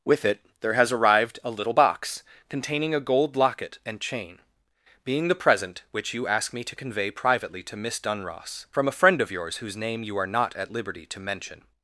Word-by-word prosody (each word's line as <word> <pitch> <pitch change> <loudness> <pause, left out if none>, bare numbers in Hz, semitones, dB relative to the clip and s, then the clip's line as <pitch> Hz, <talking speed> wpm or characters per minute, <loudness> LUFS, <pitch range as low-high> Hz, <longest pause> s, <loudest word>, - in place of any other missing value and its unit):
With 145 0 +3
it, 105 - +1 0.2
there 110 - 0
has 125 0 +5
arrived 115 -1 +5
a 120 - -4
little 115 +1 -3
box, - - +3 0.2
containing 150 +3 -2
a 145 - 0
gold 135 +2 +2
locket 130 -2 +1
and 110 -2 -8
chain; 100 -9 -6 0.6
being 145 +6 -1
the 180 - +4
present 90 - +2
which 110 - -4
you 125 +2 -4
ask 105 +3 0
me 120 0 -6
to - - -8
convey 110 -6 -4
privately 125 -7 0
to 115 - -11
Miss 115 +3 -4
Dunross, 95 -6 -6
from 140 -1 +1
a - - +1
friend 185 -2 +7
of - - 0
yours 85 -3 -5
whose 105 -3 -8
name 115 +1 -4
you 105 -2 -6
are 95 0 0
not 95 - 0
at - - -6
liberty - - -7
to - - -9
mention. 95 -9 -8
115 Hz, 210 wpm, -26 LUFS, 105-130 Hz, 0.6 s, friend